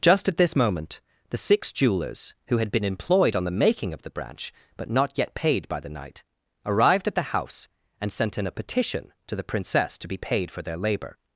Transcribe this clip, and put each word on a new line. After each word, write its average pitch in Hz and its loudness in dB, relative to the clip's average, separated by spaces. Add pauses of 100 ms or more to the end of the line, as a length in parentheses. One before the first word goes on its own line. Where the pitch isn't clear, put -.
Just 185 6
at 170 0
this 175 4
moment 95 0 (300)
the - 0
six - 4
jewelers, 90 0 (140)
who 120 2
had 110 0
been 110 0
employed 110 2
on 90 0
the 90 -2
making 104 0
of 76 -12
the - -14
branch, - -10 (240)
but - -8
not 131 -2
yet - -4
paid 127 -2
by 76 -4
the 71 -10
Knight, 71 -14 (420)
arrived 120 2
at 202 -4
the 165 -4
house - -4 (320)
and 104 -2
sent 110 0
in 101 -4
a 92 -4
petition - -4 (140)
to - -6
the 95 -6
Princess - 0
to 87 -10
be 92 -6
paid 95 -4
for 90 -10
their 82 -6
labor. 101 -4 (180)